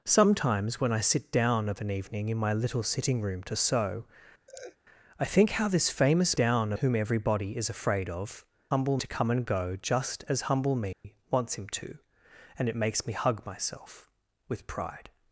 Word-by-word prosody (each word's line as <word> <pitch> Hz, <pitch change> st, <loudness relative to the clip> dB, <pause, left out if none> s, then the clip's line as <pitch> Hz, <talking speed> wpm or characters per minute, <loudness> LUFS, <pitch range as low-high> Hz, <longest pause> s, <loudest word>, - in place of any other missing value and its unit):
Sometimes, 135 Hz, -, +4 dB
when 130 Hz, -3 st, +2 dB
I 110 Hz, -, +1 dB
sit 110 Hz, -, +2 dB
down 115 Hz, -3 st, +2 dB
of 100 Hz, -, -5 dB
an 105 Hz, -2 st, -4 dB
evening 105 Hz, +2 st, -5 dB
in 115 Hz, -, -1 dB
my 105 Hz, -1 st, 0 dB
little 120 Hz, +2 st, -1 dB
sitting 125 Hz, +2 st, 0 dB
room 95 Hz, -3 st, -5 dB
to 110 Hz, -, -6 dB
sew, 115 Hz, -1 st, +1 dB, 1.1 s
I -, -, 0 dB
think 200 Hz, +2 st, +5 dB
how 215 Hz, -1 st, +1 dB
this 175 Hz, -5 st, +4 dB
famous 165 Hz, +6 st, +4 dB
down 115 Hz, -3 st, +2 dB
whom 120 Hz, +3 st, +1 dB
everybody 105 Hz, -1 st, -1 dB
is 115 Hz, -3 st, -1 dB
afraid 95 Hz, -3 st, -2 dB
of 95 Hz, +6 st, -8 dB, 0.3 s
humble 135 Hz, 0 st, +2 dB
to 130 Hz, 0 st, -3 dB
come 120 Hz, -1 st, -1 dB
and 120 Hz, 0 st, 0 dB
go 90 Hz, -2 st, -2 dB
just 125 Hz, +6 st, -2 dB
as 135 Hz, -3 st, -1 dB
humble 135 Hz, 0 st, +2 dB
me 105 Hz, -2 st, -6 dB, 0.2 s
wants 125 Hz, -3 st, +1 dB
him 100 Hz, -2 st, -11 dB
to; -, -, -6 dB, 0.6 s
and 125 Hz, -, 0 dB
it 115 Hz, -, -3 dB
makes 110 Hz, -1 st, 0 dB
me -, -, -5 dB
hug -, -, -1 dB
myself -, -, -7 dB, 0.4 s
with -, -, -7 dB
pride. -, -, -8 dB
115 Hz, 180 wpm, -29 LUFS, 105-130 Hz, 1.1 s, think